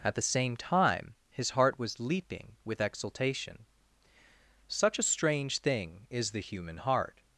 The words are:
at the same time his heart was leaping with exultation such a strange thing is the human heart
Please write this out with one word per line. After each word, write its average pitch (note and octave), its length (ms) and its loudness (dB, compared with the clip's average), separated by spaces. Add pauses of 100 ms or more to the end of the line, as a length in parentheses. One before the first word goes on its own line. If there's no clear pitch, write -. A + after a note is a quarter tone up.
at G#2+ 120 2
the A#2 60 0
same B2+ 360 0
time E3+ 580 2 (140)
his - 220 -4
heart C3 280 4
was A#2 200 -4
leaping A#2+ 540 -4 (120)
with G#2+ 160 -4
exultation - 840 -4 (1040)
such - 280 2
a A#3 40 2
strange C#3+ 560 2
thing G2 520 -2
is A#2 200 0
the G#2+ 100 -4
human F2 360 -8
heart A#2 440 0 (160)